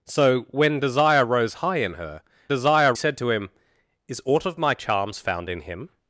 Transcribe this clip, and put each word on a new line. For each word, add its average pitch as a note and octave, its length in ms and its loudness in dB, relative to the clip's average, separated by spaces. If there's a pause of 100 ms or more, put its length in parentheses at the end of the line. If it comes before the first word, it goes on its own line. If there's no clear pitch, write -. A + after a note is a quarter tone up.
So, B2+ 440 2
when D3 300 0
desire C#3 460 4
rose A#2 300 0
high F3+ 220 -2
in G2+ 160 -2
her, D#2 280 -12 (260)
desire C#3+ 480 4
said D3 220 -2
to A#2+ 120 -2
him, G#2 200 -2 (580)
"Is - 180 -10
aught D#3 220 0
of F3 100 -8
my D3 160 0
charms G#2 460 -4
found F2 300 -4
in F2 120 -6
him?" F#2 300 -12 (180)